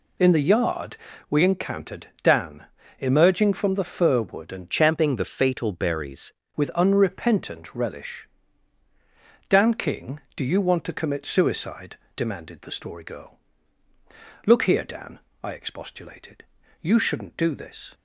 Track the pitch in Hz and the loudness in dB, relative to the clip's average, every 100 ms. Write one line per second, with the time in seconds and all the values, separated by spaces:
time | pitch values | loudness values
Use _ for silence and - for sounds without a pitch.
0 | _ _ 180 165 143 220 240 - 92 - | _ _ 4 6 4 2 2 -2 -8 -12
1 | - - _ 147 180 190 - 85 78 92 | -18 -20 _ 2 4 2 -4 -8 -8 -12
2 | - _ 170 135 82 73 - _ - _ | -14 _ 4 4 0 -12 -20 _ -20 _
3 | 131 139 180 180 208 196 196 190 175 - | 0 6 6 6 2 2 0 0 -4 0
4 | 165 123 110 80 80 95 90 - 156 160 | 2 2 0 -8 -10 -12 -6 2 2 4
5 | 156 113 90 - 135 127 113 90 90 80 | 0 0 -4 0 0 0 -4 0 -2 -2
6 | 71 67 - _ _ - 143 - 190 196 | -4 -6 -8 _ _ -4 -2 2 4 4
7 | 190 - 240 208 - 82 82 117 117 73 | 2 2 0 0 -2 -12 -10 -4 -4 -4
8 | - - - _ _ _ _ _ _ _ | -12 -14 -18 _ _ _ _ _ _ _
9 | _ _ - _ _ 196 226 226 - 110 | _ _ -20 _ _ 4 4 0 -2 -4
10 | 90 147 _ - 127 190 180 175 - - | -8 -12 _ -6 0 2 2 0 -2 -4
11 | 151 143 - - 151 - - - 87 - | -4 -4 0 2 2 0 -6 -10 -16 -18
12 | _ - 117 92 82 82 - - 98 85 | _ -6 -6 -6 -10 -14 -12 -10 -10 -12
13 | 80 73 78 _ _ _ _ _ _ _ | -12 -14 -16 _ _ _ _ _ _ _
14 | _ - - - - 240 - 151 - 76 | _ -20 -20 -6 2 4 4 0 -2 -12
15 | 76 - _ _ 107 82 - - 78 - | -12 -18 _ _ -10 -8 -12 -12 -14 -14
16 | 82 - - - - _ _ _ 156 226 | -18 -18 -20 -20 -20 _ _ _ 0 2
17 | - 120 95 - 165 139 - - - - | 2 -2 -6 -2 -2 -2 -12 -16 -18 -20